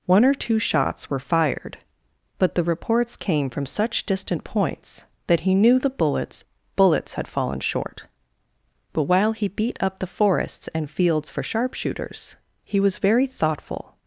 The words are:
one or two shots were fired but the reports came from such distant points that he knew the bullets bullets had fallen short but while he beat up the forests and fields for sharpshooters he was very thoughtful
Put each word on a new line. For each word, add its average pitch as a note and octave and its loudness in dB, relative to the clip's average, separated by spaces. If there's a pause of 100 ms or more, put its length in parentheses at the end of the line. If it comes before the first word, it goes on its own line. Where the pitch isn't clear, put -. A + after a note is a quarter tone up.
one G3 4
or C4+ 4
two A3+ -2
shots - -2
were C3+ -2
fired - -2 (640)
but - 2
the F3 2
reports A3+ -2
came D3 -2
from C#3 -4
such - -4
distant - -2
points - -4 (220)
that E3+ 4
he F#3+ 0
knew A3+ 6
the C4 0
bullets C#3+ -2 (320)
bullets F#3 4
had - -6
fallen C3 -4
short - -6 (880)
but D#3 0
while F#3+ 2
he G#3+ -2
beat G#3+ -4
up F#3+ -2
the F3+ -4
forests - 0
and D#3+ -2
fields E3 0
for C#3 -6
sharpshooters - -4 (280)
he G3 -2
was G3 2
very A#3 2
thoughtful - -4 (120)